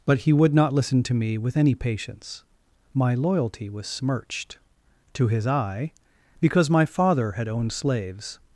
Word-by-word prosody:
But 140 -2 +3
he 155 +3 +3
would 155 +1 +5
not 150 -2 +4
listen 130 -2 +2
to 125 0 -3
me 110 -2 -1
with 125 +3 -4
any 150 -4 +4
patience; 115 -5 -8 0.5
my 125 -2 +1
loyalty 125 - -2
was 105 0 -11
smirched, 130 -4 -5 0.6
to 125 - +1
his 115 +1 -1
eye, 135 +1 -2 0.5
because 165 0 +3
my 160 -1 +5
father 150 - +1
had 115 -1 -5
owned 115 +1 -3
slaves. 110 -7 -5
125 Hz, 160 wpm, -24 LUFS, 110-150 Hz, 0.6 s, would